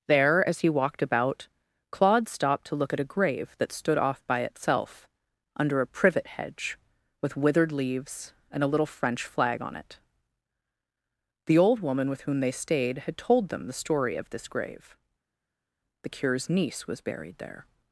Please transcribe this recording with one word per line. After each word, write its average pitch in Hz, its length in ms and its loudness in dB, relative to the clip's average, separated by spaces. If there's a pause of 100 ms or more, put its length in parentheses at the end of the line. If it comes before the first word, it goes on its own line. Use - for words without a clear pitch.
There, 151 400 6
as 170 140 -2
he 165 100 4
walked 143 320 0
about, 127 460 0 (420)
Claude 220 380 4
stopped - 400 -2
to 151 80 -4
look 143 160 -2
at 139 80 -2
a 143 40 -2
grave 143 540 -2
that - 140 -2
stood - 260 0
off 135 280 0
by 123 140 0
itself, - 680 -4 (480)
under 143 240 0
a 123 60 0
privet - 420 2
hedge, - 520 -10 (440)
with 139 140 -4
withered 151 360 4
leaves 131 600 -6 (180)
and 143 120 -2
a 139 60 2
little 151 180 2
French - 380 -4
flag 120 360 0
on - 160 -8
it. - 220 -14 (1500)
The 160 120 6
old 214 220 6
woman 135 300 0
with 135 120 -6
whom 139 180 -2
they 131 120 0
stayed 131 460 -2
had - 180 -8
told 240 320 2
them - 180 -8
the 123 60 -10
story 127 440 -2
of - 140 -8
this - 180 -12
grave. - 480 -8 (1080)
The - 60 -8
Cure's 131 400 -2
niece 165 360 -2
was - 140 -8
buried - 400 -10
there. - 280 -14 (240)